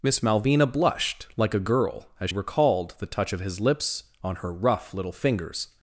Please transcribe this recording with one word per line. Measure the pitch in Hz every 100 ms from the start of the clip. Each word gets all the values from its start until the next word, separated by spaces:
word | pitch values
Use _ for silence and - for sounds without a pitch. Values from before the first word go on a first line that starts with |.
Miss | 135 -
Malvina | 113 107 123 143
blushed | 143 135 175 - - - - -
like | 110
a | 104
girl | 92 127 104 - - _
as | 92
recalled | 95 95 - 147 92 85 -
the |
touch | 101 - 95
of | 90
his | 95 90
lips | 113 147 - - - _
on | 92 87
her | 90
rough | 87 117 107 -
little | 95 92
fingers. | - 139 107 80 - - _